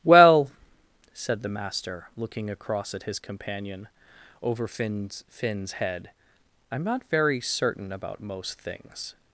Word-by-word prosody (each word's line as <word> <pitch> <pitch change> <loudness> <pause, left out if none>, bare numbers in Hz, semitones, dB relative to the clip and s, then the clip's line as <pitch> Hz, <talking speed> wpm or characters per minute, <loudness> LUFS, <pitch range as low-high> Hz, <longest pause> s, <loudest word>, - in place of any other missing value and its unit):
"Well," 165 -4 +11 0.6
said - - -4
the 100 0 -5
Master, 95 -3 -6
looking 110 -2 -6
across 100 0 -5
at 95 - -9
his 105 -1 -5
companion, 100 0 -9 0.5
over 120 -1 -2
Finn's 105 -4 -5
Finn's 100 -5 -4
head. 90 -1 -4 0.6
"I'm - - -5
not 240 +6 -2
very 150 -4 +3
certain 100 -4 -1
about 95 - -9
most 95 -3 -8
things. - - -10
105 Hz, 130 wpm, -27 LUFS, 100-120 Hz, 0.6 s, Well